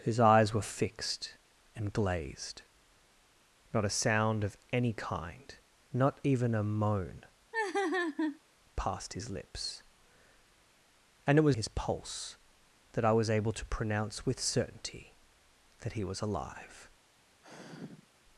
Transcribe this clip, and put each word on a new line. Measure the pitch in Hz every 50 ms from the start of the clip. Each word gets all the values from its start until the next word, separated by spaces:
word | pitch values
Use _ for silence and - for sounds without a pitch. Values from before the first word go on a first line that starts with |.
| -
His | 117 110 120
eyes | 117 107 110 110 110 107
were | 110 107 98
fixed | - - - - 95 - - - - - - - - - - _ _ _ _ _ - _
and | 117 107 101 -
glazed. | 117 104 92 90 85 73 65 - - - - - - - _ _ _ _ _ _ _ _ _ _ _ _ _ _ _ _ _ _ _ _ -
Not | - 113 101
a | 101
sound | - - - 120 110 107 110 110 110 107 104
of | 98 - - - - -
any | 123 123 120 110
kind, | - - - - - 78 85 - - - - - - _ _ _ _ _ _ -
not | 123 131 143 - - -
even | 143 135 120 120 117 113
a | 107 104
moan, | 104 107 107 104 104 104 98 90 65 - - - - _ _ _ _ - 453 427 381 320 403 392 330 311 370 349 320 285 - 311 311 285 - _ _ _ _ _ _ _
passed | - - 107 95 92 - - -
his | 92 110 123
lips; | 98 - - - - - - - - - - - _ _ - _ - - - - - - _ _ _ _ _ _ _ _ _ _ _ _ _ _ _ _ _
and | - 143 156
it | 156
was | 147 131
his | 113 107
pulse | - - - - - 98 - - - - - - - - - - - _ _ _ _ _ _ _ _ -
that | - 113
I | 110 110
was | 113 110 104
able | 110 107 104 113 107
to | - -
pronounce | - - - 120 107 104 107 110 107 - - -
with | 135 123 -
certainty | - - - 127 101 - - - - - - - - - - - - _ _ _ _ _ _ _ _ _ _ _
that | - 107 -
he | 113 98
was | 87 95 - 110
alive. | 107 101 78 62 - - - - - - - - - - _ _ _ _ _ _ _ _ _ _ - - - - - - - - - - - _ _ _ _ _ - _